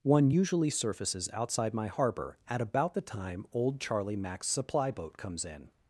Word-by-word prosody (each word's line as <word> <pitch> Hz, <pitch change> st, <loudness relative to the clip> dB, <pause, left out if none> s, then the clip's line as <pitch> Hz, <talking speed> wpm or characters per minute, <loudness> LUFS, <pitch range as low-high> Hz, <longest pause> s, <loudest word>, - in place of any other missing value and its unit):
One 140 Hz, -1 st, +8 dB
usually 170 Hz, -1 st, +4 dB
surfaces 100 Hz, -6 st, 0 dB
outside 115 Hz, 0 st, 0 dB
my 110 Hz, -1 st, -1 dB
harbor 85 Hz, -, -1 dB
at 120 Hz, 0 st, -2 dB
about 135 Hz, +10 st, +1 dB
the 200 Hz, -, -1 dB
time 95 Hz, -, -8 dB
old 130 Hz, +3 st, 0 dB
Charlie 105 Hz, -4 st, -1 dB
Mack's 95 Hz, -2 st, -5 dB
supply 135 Hz, 0 st, +1 dB
boat 80 Hz, -10 st, -9 dB
comes 90 Hz, -4 st, -5 dB
in." 75 Hz, -4 st, -14 dB
115 Hz, 175 wpm, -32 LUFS, 95-135 Hz, -, One